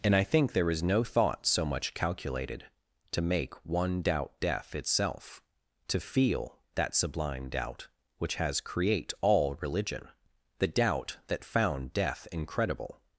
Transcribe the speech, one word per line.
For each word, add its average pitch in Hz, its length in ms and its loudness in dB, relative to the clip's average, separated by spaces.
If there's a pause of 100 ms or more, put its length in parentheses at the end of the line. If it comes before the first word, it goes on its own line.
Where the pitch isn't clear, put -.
And 101 120 6
I 98 80 6
think 151 300 2
there 85 180 2
is 80 100 0
no 95 220 2
thought - 440 0
so 82 200 2
much 69 280 -2
calculated 65 720 -4 (460)
to - 100 0
make 85 320 0 (120)
one 90 360 0
doubt 78 380 0
death 73 340 -2
itself, - 680 -4 (460)
to 95 120 0
feel 85 600 0 (160)
that - 180 -2
sublime 73 560 -2
doubt 60 380 -6 (300)
which - 180 -2
has 73 240 0
create 92 520 0 (100)
all 80 340 4
religion 76 520 -4 (520)
the 95 80 2
doubt 85 480 0 (120)
that - 160 -4
found 73 500 0
death 85 380 -2
incredible. 76 680 -4 (200)